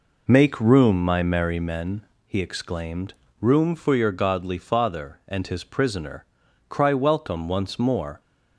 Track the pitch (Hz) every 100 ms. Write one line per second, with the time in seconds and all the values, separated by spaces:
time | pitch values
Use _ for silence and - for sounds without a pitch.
0 | _ _ - 131 143 - 110 135 123 92
1 | 90 87 87 87 85 85 85 82 87 107
2 | _ _ _ 98 85 - - 85 82 85
3 | 95 - _ _ 107 147 165 160 - 131
4 | 110 92 98 92 90 90 - 117 117 82
5 | 71 - - 95 92 90 - - 135 98
6 | 73 69 _ _ _ _ _ - 143 139
7 | 143 156 - 85 82 95 95 - 123 120
8 | 73 73 _ _ _